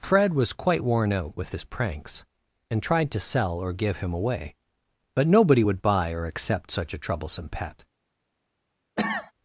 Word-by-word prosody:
Fred 195 -1 +4
was 125 - +2
quite 180 -2 0
worn 115 -4 +1
out 95 -6 -5
with - - -7
his - - -6
pranks, 75 -1 -6 0.4
and 110 -1 -1
tried 165 -1 +1
to 110 - -2
sell 95 -3 +2
or 90 0 -4
give 100 +2 -3
him 90 -3 -5
away; 120 +9 -4 0.6
but 135 +3 +3
nobody 165 - +7
would 100 -3 0
buy 95 -6 +2
or 85 0 -5
accept 80 - +2
such - - 0
a - - -7
troublesome - - -3
pet. - - -10
105 Hz, 165 wpm, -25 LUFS, 90-135 Hz, 0.6 s, nobody